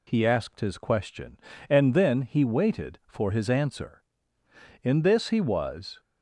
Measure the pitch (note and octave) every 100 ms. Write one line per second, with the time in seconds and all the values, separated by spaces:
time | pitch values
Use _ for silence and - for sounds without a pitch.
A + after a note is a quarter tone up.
0 | _ A#2 A2 A#2+ - - G#2+ - - A2+
1 | - - - - - - - C#3+ C#3 C3+
2 | F#3+ B2 B2+ D3+ C3 A#2 G#3+ - C#2+ -
3 | _ - G#2 A2+ G#2+ B2+ D3 - - -
4 | _ _ _ _ _ - - - B2 D3
5 | E3 A3+ - A3+ D3+ F2+ C#2 D2+ G2+ -
6 | _ _